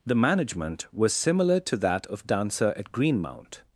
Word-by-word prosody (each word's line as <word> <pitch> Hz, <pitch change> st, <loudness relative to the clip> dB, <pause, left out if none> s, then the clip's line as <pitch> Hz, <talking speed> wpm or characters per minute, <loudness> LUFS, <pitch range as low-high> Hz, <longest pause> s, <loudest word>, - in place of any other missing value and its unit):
The 125 Hz, 0 st, -1 dB
management 115 Hz, -, 0 dB
was 110 Hz, +1 st, +2 dB
similar 180 Hz, +2 st, +3 dB
to 130 Hz, -8 st, -3 dB
that 95 Hz, -2 st, -1 dB
of 105 Hz, +1 st, -10 dB
Dancer 105 Hz, +1 st, 0 dB
at 100 Hz, -1 st, -11 dB
Greenmount. 110 Hz, -, -2 dB
110 Hz, 160 wpm, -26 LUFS, 100-145 Hz, -, similar